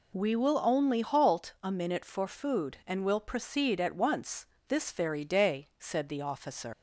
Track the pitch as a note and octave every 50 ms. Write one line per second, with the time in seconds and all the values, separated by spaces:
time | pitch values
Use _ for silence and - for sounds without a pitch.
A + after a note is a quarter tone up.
0 | _ _ - F#3 G3+ G#3+ A3+ A3+ B3 C#4+ D4+ - - A#3 B3+ C#4 C#4+ C#4 A#3+ A3+
1 | A3+ - - D4 D4 A3 E3 F3 - - - _ - F#3+ G3 F3+ F3 F3 F3+ F3
2 | - - - G3 F#3+ F#3 - - - C#4+ C4+ G3+ D#3 C3 - - _ - F#3 F#3+
3 | F#3+ G3 G3+ G#3+ G#3 - - A#3 - - - C#4+ C#4+ C4 G3+ F3 F3+ F3 D#3 F3
4 | G3+ C#4+ - C3 - - - - - _ _ _ _ _ C4 D4+ - - - -
5 | E3+ D#3+ D#3 D3 D3 D3 F#3 G3 G#3 F#3 C#3+ C3+ C#3 _ _ _ - - - D#3+
6 | D3 C#3 D3+ C#3+ C#3+ C#3+ C#3 - - D3 - - - A#2 A2 _